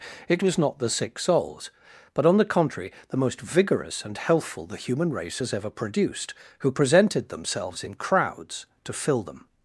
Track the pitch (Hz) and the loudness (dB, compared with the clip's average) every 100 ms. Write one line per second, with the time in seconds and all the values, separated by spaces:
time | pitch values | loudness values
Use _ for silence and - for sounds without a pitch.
0 | - - - 175 190 180 143 - 117 - | -16 -18 -2 2 2 2 0 0 -4 -2
1 | 117 - - 165 78 78 - _ - - | -4 -4 2 2 0 -10 -16 _ -20 -20
2 | _ - 156 202 208 185 156 - 92 - | _ 2 4 6 4 2 0 -2 -12 -14
3 | - 131 127 - 95 165 196 117 78 - | -6 0 0 -2 0 2 4 0 -2 -10
4 | 107 104 - 165 - - 87 117 - 127 | -8 -6 2 2 2 -12 -10 -8 -2 0
5 | 175 107 85 - 123 107 104 - 110 147 | 0 -2 -6 -6 -4 -4 -6 -6 -4 0
6 | 175 - - - - _ 139 131 135 165 | 0 -2 -12 -14 -20 _ -2 2 6 6
7 | 214 139 - 80 82 - 92 - 90 101 | 6 0 -6 -10 -6 -6 -6 -8 -12 -10
8 | - 185 123 - 82 - - _ - - | 0 2 2 -6 -14 -16 -16 _ -12 -6
9 | - 127 82 69 _ _ | -2 -2 -2 -14 _ _